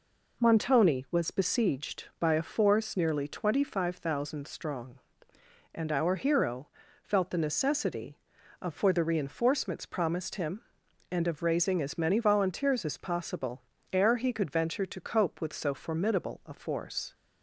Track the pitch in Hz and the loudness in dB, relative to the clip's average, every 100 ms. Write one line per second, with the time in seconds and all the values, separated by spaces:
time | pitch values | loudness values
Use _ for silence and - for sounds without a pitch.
0 | _ _ _ _ 233 226 - 254 190 131 | _ _ _ _ 4 4 6 6 6 4
1 | - 170 165 - 180 - 220 139 - - | 0 -2 0 -2 0 2 2 0 -6 -12
2 | - _ 165 156 160 - 208 208 220 - | -16 _ 2 2 0 2 4 4 0 -2
3 | 165 151 143 - 208 254 277 196 180 180 | 0 0 -4 -2 0 0 0 -2 -2 -4
4 | 170 143 147 151 143 - 160 135 127 127 | -4 -2 -2 -6 -8 -8 -6 -6 -8 -16
5 | _ _ - _ - - _ - 160 143 | _ _ -20 _ -20 -20 _ -6 -2 0
6 | 165 180 269 294 139 127 151 _ - _ | 0 0 2 2 2 -2 -10 _ -20 _
7 | _ 196 175 175 151 - 262 - 185 117 | _ 0 2 0 0 0 -2 0 -2 -4
8 | 98 - _ _ - - 175 - 196 175 | -10 -14 _ _ -20 -8 -8 2 2 4
9 | 160 160 139 - 240 285 - 147 - - | 2 0 -2 0 0 2 -2 -6 -8 -2
10 | 160 175 - - 160 208 _ _ _ _ | 0 -2 -4 -4 -4 -4 _ _ _ _
11 | _ 180 165 156 170 165 190 185 147 - | _ -2 0 0 0 2 2 0 -2 0
12 | 160 208 214 208 190 - 277 254 151 - | 2 4 4 4 2 0 0 0 -2 -6
13 | - 175 - 165 127 127 _ _ _ 185 | -4 -4 -4 -4 -4 -6 _ _ _ 2
14 | 208 240 254 233 165 165 165 - 190 190 | 2 2 0 0 0 0 0 -2 -6 -6
15 | - 226 190 - 151 - 147 139 - 160 | -2 0 0 -2 -6 -4 -4 -4 -4 -2
16 | 202 202 117 - - 147 - 139 - - | 0 0 -4 -10 -14 -10 -6 -6 -4 -8
17 | - _ _ _ | -10 _ _ _